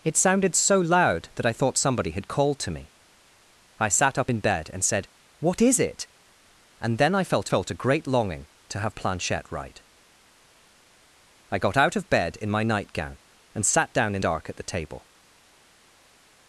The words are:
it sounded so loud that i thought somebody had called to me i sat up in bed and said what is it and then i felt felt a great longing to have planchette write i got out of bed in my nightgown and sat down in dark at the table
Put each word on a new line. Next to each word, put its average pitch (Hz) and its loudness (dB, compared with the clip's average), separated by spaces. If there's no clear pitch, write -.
it 160 0
sounded 190 4
so - 4
loud 165 2
that 135 -4
i 117 2
thought 127 0
somebody 107 0
had 95 -8
called 143 0
to - -6
me 69 -10
i 110 2
sat 135 2
up 131 -2
in 117 0
bed 92 0
and 92 -6
said - -2
what 175 0
is 240 4
it - -2
and 117 -2
then 151 4
i 190 2
felt 113 -2
felt 104 0
a 92 -8
great 139 0
longing 101 -2
to - -8
have 107 -4
planchette 90 -4
write 69 -10
i 101 -2
got 101 0
out 156 4
of 190 -4
bed 90 0
in 107 -6
my 107 0
nightgown 90 -4
and 107 -2
sat - 0
down 107 0
in 95 -2
dark 85 -2
at - -12
the - -12
table 78 -8